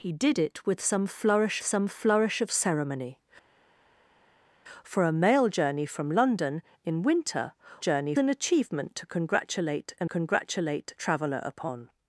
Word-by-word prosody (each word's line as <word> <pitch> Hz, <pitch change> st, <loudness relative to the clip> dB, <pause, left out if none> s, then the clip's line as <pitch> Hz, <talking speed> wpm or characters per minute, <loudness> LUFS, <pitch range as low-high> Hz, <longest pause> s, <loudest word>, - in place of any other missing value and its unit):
He 180 Hz, -, -5 dB
did 280 Hz, -, +2 dB
it 155 Hz, -, -2 dB
with 195 Hz, -2 st, 0 dB
some 195 Hz, -2 st, +2 dB
flourish 210 Hz, +1 st, +2 dB
some 200 Hz, -2 st, +1 dB
flourish 215 Hz, +2 st, +2 dB
of 230 Hz, -, -1 dB
ceremony, 140 Hz, -7 st, -1 dB, 1.6 s
for 195 Hz, -, 0 dB
a 165 Hz, -, +3 dB
mail 220 Hz, +10 st, +5 dB
journey 145 Hz, -5 st, 0 dB
from 150 Hz, 0 st, -6 dB
London 165 Hz, -, +2 dB, 0.2 s
in 165 Hz, 0 st, -2 dB
winter 325 Hz, +1 st, 0 dB, 0.2 s
journey 145 Hz, -3 st, 0 dB
an 275 Hz, -, +4 dB
achievement 270 Hz, -, 0 dB
to -, -, -7 dB
congratulate 165 Hz, -2 st, -2 dB
an 175 Hz, -2 st, -2 dB
congratulate 165 Hz, -2 st, -2 dB
traveller 155 Hz, -5 st, -2 dB
upon. 130 Hz, -4 st, -8 dB
170 Hz, 135 wpm, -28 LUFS, 150-210 Hz, 1.6 s, mail